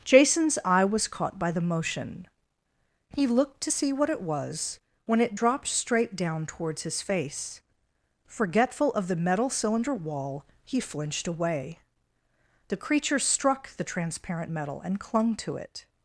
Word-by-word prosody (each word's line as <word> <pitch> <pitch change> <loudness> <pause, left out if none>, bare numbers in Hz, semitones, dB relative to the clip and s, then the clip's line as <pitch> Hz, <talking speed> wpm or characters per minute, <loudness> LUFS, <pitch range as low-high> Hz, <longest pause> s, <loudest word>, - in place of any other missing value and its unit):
Jason's 295 +3 +8
eye 185 +1 +6
was 215 +2 +2
caught - - -5
by 170 -2 0
the 180 +1 -2
motion, 170 -1 -3 0.9
he 280 -1 +3
looked 270 +3 +1
to 310 - 0
see 295 -2 +2
what 295 +2 +1
it 310 - -2
was 155 -2 -4 0.3
when 230 +1 +3
it 235 -3 +1
dropped 235 +6 +1
straight 230 -4 +2
down 160 -4 -3
towards 160 -1 -5
his 165 - -2
face. 165 -8 -4 0.7
Forgetful 250 - +2
of 210 -5 -2
the 190 - 0
metal 185 +9 +2
cylinder 230 +2 0
wall, 140 - -6 0.2
he 260 - -1
flinched 150 -6 -4
away. 165 -3 -3 0.9
The - - -2
creature 295 -1 +1
struck 270 +1 +2
the 180 - -4
transparent 165 -1 -5
metal 150 -3 -6
and 190 +2 -3
clung 225 0 +1
to - - -6
it. - - -12
195 Hz, 155 wpm, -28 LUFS, 165-260 Hz, 0.9 s, Jason's